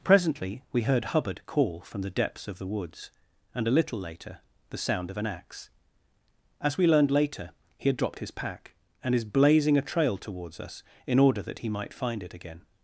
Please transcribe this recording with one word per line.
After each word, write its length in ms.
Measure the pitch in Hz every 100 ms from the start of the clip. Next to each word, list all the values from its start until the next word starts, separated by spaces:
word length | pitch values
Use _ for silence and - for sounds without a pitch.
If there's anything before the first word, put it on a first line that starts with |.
Presently 600 | - 190 175 143 92 120 _
we 100 | 123
heard 240 | 113 131
Hubbard 360 | - 160 101 90
call 360 | - - 113 85
from 200 | - 107
the 80 | 95
depths 380 | 107 110 - -
of 100 | 92
the 80 |
woods, 460 | 95 104 85 - - _ _ _ _
and 140 | 123 113
a 40 |
little 280 | 135 160 110
later 400 | 87 82 - 87 _ _ _
the 80 | 101
sound 320 | - 101 90
of 80 | 101
an 80 | 107
axe. 440 | 85 _ - - _ _ _ _ _ _ _ _ _
As 180 | 147 143
we 80 | 170
learned 240 | 151 143
later, 400 | 139 147 - 80 _ _ _
he 120 | 135
had 80 | 123
dropped 240 | 113 -
his 100 | 101
pack, 440 | - 120 92 - _ _ _
and 100 | 127
is 100 | 123
blazing 520 | 110 131 143 156 147 143
a 60 |
trail 340 | 135 175 143 98
towards 440 | - 90 87 -
us 220 | - - _ - -
in 120 | 127
order 240 | 139 104
that 180 | 90 -
he 80 | 113
might 260 | 104 101
find 280 | - 123 117
it 120 | 90
again. 280 | 87 85 82 _ _